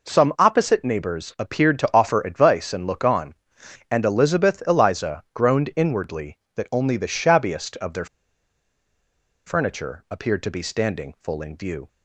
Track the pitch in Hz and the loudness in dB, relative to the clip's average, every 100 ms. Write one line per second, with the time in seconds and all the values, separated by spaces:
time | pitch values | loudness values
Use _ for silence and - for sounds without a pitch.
0 | - - 143 - 202 233 214 214 123 107 | 2 4 4 6 4 4 2 0 0 -2
1 | 90 85 - - 110 - 156 139 - 113 | -2 -6 -8 -8 -8 2 2 2 4 4
2 | 110 110 92 87 151 98 - 95 90 90 | 4 0 -2 4 4 4 -4 -6 -6 -2
3 | 123 104 73 - _ _ - - _ 117 | -2 -2 -6 -18 _ _ -20 -20 _ -2
4 | 110 104 147 175 190 - - 170 107 92 | 0 2 2 4 0 0 -2 2 2 2
5 | 85 78 _ - 120 135 143 - 160 113 | -6 -10 _ 0 2 2 0 -2 -2 -2
6 | 90 80 76 - _ - 87 123 135 117 | -4 -8 -10 -16 _ -10 -4 -2 0 -2
7 | 92 - 165 165 110 78 - - 92 87 | -4 -2 2 4 2 -6 -10 -10 -8 -8
8 | 85 _ _ _ _ _ _ _ _ _ | -10 _ _ _ _ _ _ _ _ _
9 | _ _ _ _ - 175 113 - 71 - | _ _ _ _ -4 -2 -2 -6 -12 -12
10 | _ 101 117 101 104 90 87 - 110 80 | _ -8 -4 -2 -4 -6 -6 -2 -2 -4
11 | 69 - - 78 78 80 95 78 64 _ | -10 -12 -8 -8 -8 -10 -10 -10 -12 _